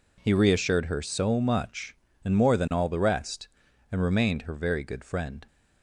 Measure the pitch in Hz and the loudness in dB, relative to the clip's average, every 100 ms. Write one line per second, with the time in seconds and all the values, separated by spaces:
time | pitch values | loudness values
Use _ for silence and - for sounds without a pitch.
0 | _ _ 110 98 104 90 - 90 82 78 | _ _ 2 4 6 4 2 0 0 -6
1 | - - 98 120 123 113 - - - _ | -6 -4 -2 0 0 -2 -4 -12 -16 _
2 | _ _ 98 98 127 110 87 85 87 85 | _ _ 0 2 4 2 0 0 0 0
3 | 104 87 - - - _ _ _ _ 95 | 0 0 -6 -14 -16 _ _ _ _ -2
4 | 90 98 113 80 85 76 85 82 69 64 | 0 2 0 -2 -6 -6 -2 -2 -4 -12
5 | - 92 76 69 - _ _ _ | -8 -6 -6 -12 -18 _ _ _